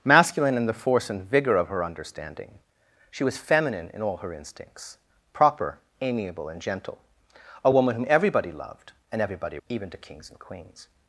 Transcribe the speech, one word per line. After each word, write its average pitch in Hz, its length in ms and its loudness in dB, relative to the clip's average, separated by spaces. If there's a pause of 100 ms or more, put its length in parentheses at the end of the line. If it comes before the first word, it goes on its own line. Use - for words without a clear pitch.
Masculine 143 540 6
in 120 80 0
the 113 80 0
force 123 380 0
and 95 180 -8
vigor 135 260 4
of 87 120 2
her 92 160 -4
understanding, 78 680 -12 (600)
she - 120 -6
was 127 140 0
feminine 127 560 0
in 104 80 -10
all 101 160 -4
her 87 160 -8
instincts, - 640 -16 (340)
proper, 113 460 2 (240)
amiable, 95 480 -4
and 85 100 -12
gentle; - 380 -6 (680)
a 135 60 6
woman 127 280 4
whom 120 120 -4
everybody 151 420 2
loved - 440 -16 (180)
and 110 80 -4
everybody 90 460 -4
even 107 220 -6
to - 80 -16
kings - 320 -20
and - 100 -20
queens. - 500 -18 (200)